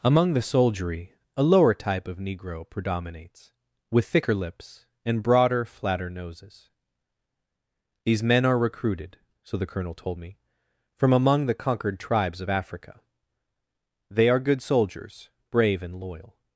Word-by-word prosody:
Among 160 Hz, +8 st, +5 dB
the 125 Hz, -, +2 dB
soldiery 95 Hz, -, 0 dB, 0.2 s
a 135 Hz, -, +2 dB
lower 165 Hz, -, +7 dB
type 95 Hz, -1 st, -4 dB
of 90 Hz, -1 st, -9 dB
negro 95 Hz, -4 st, -9 dB
predominates, 85 Hz, -2 st, -9 dB, 0.4 s
with 120 Hz, 0 st, +3 dB
thicker 155 Hz, -10 st, +2 dB
lips 90 Hz, -4 st, -9 dB, 0.2 s
and 115 Hz, -1 st, -1 dB
broader, 125 Hz, +1 st, +4 dB
flatter 95 Hz, -5 st, -5 dB
noses. 90 Hz, +3 st, -15 dB, 1.3 s
These 115 Hz, -1 st, +1 dB
men 120 Hz, +2 st, +4 dB
are 130 Hz, -1 st, +4 dB
recruited, 115 Hz, -7 st, -3 dB, 0.2 s
so -, -, -6 dB
the -, -, -4 dB
colonel 90 Hz, -3 st, -7 dB
told 90 Hz, +1 st, -8 dB
me, 85 Hz, +3 st, -16 dB, 0.6 s
from 135 Hz, -, +3 dB
among 135 Hz, +3 st, +4 dB
the 115 Hz, -, -1 dB
conquered 105 Hz, -7 st, -3 dB
tribes 95 Hz, -5 st, -1 dB
of 95 Hz, -, -8 dB
Africa. 95 Hz, -1 st, -6 dB, 1.1 s
They 115 Hz, +3 st, +4 dB
are 125 Hz, +1 st, +4 dB
good 135 Hz, 0 st, 0 dB
soldiers, 115 Hz, -9 st, -2 dB, 0.2 s
brave 105 Hz, -6 st, +2 dB
and 90 Hz, 0 st, -11 dB
loyal. 90 Hz, -4 st, -13 dB
105 Hz, 140 wpm, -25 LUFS, 90-125 Hz, 1.3 s, lower